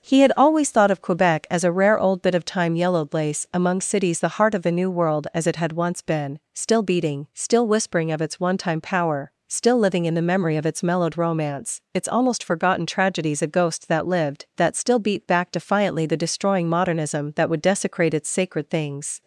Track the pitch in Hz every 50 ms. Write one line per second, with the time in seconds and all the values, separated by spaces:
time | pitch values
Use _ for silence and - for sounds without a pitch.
0 | _ - 269 269 277 262 - - 262 311 311 311 285 - - 233 202 202 190 -
1 | - - 180 160 190 175 160 151 - - 180 170 175 175 170 190 190 208 220 -
2 | - 190 190 180 - 185 180 170 160 - - 196 175 165 165 165 175 180 180 165
3 | 151 143 - 160 151 151 147 - - _ - 180 180 180 180 190 - - - 202
4 | 190 175 165 - - 165 - - 214 220 214 190 165 175 170 175 185 190 180 175
5 | 170 156 151 151 151 - - 165 160 175 156 156 170 151 156 170 170 175 175 -
6 | _ - 160 151 143 139 139 156 _ _ _ - - - 220 233 208 175 180 175
7 | 156 156 143 139 139 _ _ - - - 233 233 240 214 214 220 - - - 170
8 | 160 160 160 151 160 151 - _ 180 180 185 185 - 180 160 160 - - 196 180
9 | 175 165 151 139 143 - _ _ _ _ - - - 233 247 240 214 190 175 180
10 | 170 165 165 170 165 170 180 196 180 165 156 156 147 160 - - - 170 175 185
11 | 175 160 147 170 170 170 165 160 151 147 139 135 - - - - _ _ _ 185
12 | - - - 226 254 254 233 - - - 175 165 185 180 185 - 165 156 - -
13 | 190 190 175 175 160 160 147 - 170 151 - 185 175 165 165 - - - 170 156
14 | - 175 185 175 156 143 143 - - _ _ - 175 160 - - - - 240 247
15 | 190 214 196 - _ - 180 175 180 _ - 170 - - 202 208 208 175 160 165
16 | 160 151 165 151 170 160 - - - 196 196 185 170 165 165 170 185 185 165 165
17 | 156 147 - 151 143 147 151 - 160 143 165 151 - 180 202 - - 190 - -
18 | 170 165 156 151 - - - - 185 185 - 160 151 _ - 160 151 147 143 143
19 | 143 - - - _